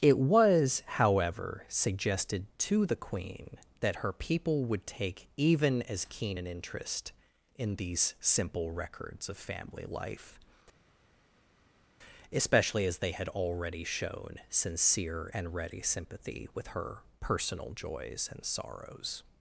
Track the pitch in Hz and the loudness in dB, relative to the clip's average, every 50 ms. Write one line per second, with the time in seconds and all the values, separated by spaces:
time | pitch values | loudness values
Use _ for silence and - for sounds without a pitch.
0 | 151 147 135 117 131 139 196 226 226 208 185 165 143 131 - - - - - - | 10 8 8 8 6 8 8 8 10 10 8 8 6 4 2 -2 -4 -6 4 6
1 | 123 104 98 95 87 85 87 - 92 92 90 - - - - - - 113 95 98 | 6 8 8 6 4 2 0 -4 -6 -6 -8 -10 -12 -6 -4 -2 0 0 0 0
2 | - 107 98 95 - - 110 92 101 - _ - - - 202 214 208 170 113 - | 0 0 0 0 -2 -2 -4 -4 -4 -8 _ -6 0 2 2 2 2 2 0 -2
3 | - - - 92 87 90 - - - - - - - _ _ - - 104 85 - | -2 -6 -6 -6 -6 -6 -10 -12 -14 -14 -16 -18 -20 _ _ 0 0 0 0 0
4 | - 101 92 - - - 160 170 - 165 156 147 131 117 110 98 - - - - | -4 -4 -4 -4 -2 -2 -2 0 2 2 2 2 2 2 0 -2 -2 -10 -6 -2
5 | 104 92 - - - - - - 143 160 170 143 151 139 131 123 113 - 110 92 | -4 -4 -4 -6 -16 -16 -2 2 6 6 6 6 6 4 4 2 0 -2 -4 -6
6 | - - - - 117 104 95 90 90 90 87 87 - - - - - - - - | -6 -8 -6 -6 -4 -4 -4 -4 -6 -6 -8 -8 -8 -8 -10 -8 -6 -6 -6 -6
7 | - - - - _ _ _ _ _ _ _ - 123 107 101 - 98 90 87 87 | -8 -10 -16 -16 _ _ _ _ _ _ _ -4 -2 -2 -2 -2 -2 -2 0 0
8 | - - - - - - - - 92 80 - 87 82 82 82 85 85 - - - | 0 -2 -2 -2 0 2 2 2 0 0 -2 -2 -2 -2 -2 -6 -6 -8 -8 -10
9 | - - - - - - - - - - 95 87 - - - - 85 - - - | -10 -10 -10 -10 -10 -10 -10 -10 -8 -10 -8 -8 -8 -10 -10 -10 -8 -6 -6 -6
10 | - 101 107 - - - - - - - - _ _ - _ _ _ _ _ _ | -6 -6 -8 -10 -12 -20 -20 -20 -20 -20 -20 _ _ -20 _ _ _ _ _ _
11 | _ _ _ _ _ _ _ _ _ _ _ _ _ _ _ _ _ _ _ _ | _ _ _ _ _ _ _ _ _ _ _ _ _ _ _ _ _ _ _ _
12 | - - - - - - - - - - - 113 104 - - 107 98 92 85 - | -20 -20 -20 -20 -14 -4 0 0 2 6 6 6 6 4 0 2 0 0 0 0
13 | - 90 85 - 95 - - 101 92 87 87 87 85 85 85 82 82 - - - | -2 -4 -2 -2 -6 -4 -2 -2 -2 0 0 -2 -4 -4 -4 -6 -6 -6 -4 -4
14 | - 85 92 92 - - - - - - - - - 98 82 85 - - - 107 | -4 -4 -6 -8 -10 -12 -14 -14 -12 -4 -2 -2 -2 -2 -2 2 2 2 2 2
15 | 90 80 82 82 80 - - 101 87 85 85 87 80 82 - - - - - - | 0 -2 -4 -6 -6 -6 -6 -6 -6 -4 -4 -4 -4 -4 -8 -6 -4 -4 -4 -4
16 | 82 - - - - - - - - - - - - - - 87 85 - - - | -6 -8 -12 -12 -10 -10 -10 -10 -12 -8 -10 -10 -10 -6 -6 -6 -6 -6 -10 -12
17 | - - _ _ - - - - - - 95 - - - - - - 80 - 62 | -16 -20 _ _ -2 -2 0 0 0 -4 -4 -6 -8 -10 -10 -8 -6 -6 -6 -6
18 | 58 58 - - - - - - - - - - - - - - - - - - | -8 -8 -6 -6 -6 -8 -8 -10 -8 -6 -6 -6 -6 -8 -10 -12 -12 -14 -14 -10
19 | - - - - - - - _ | -8 -8 -10 -10 -14 -20 -20 _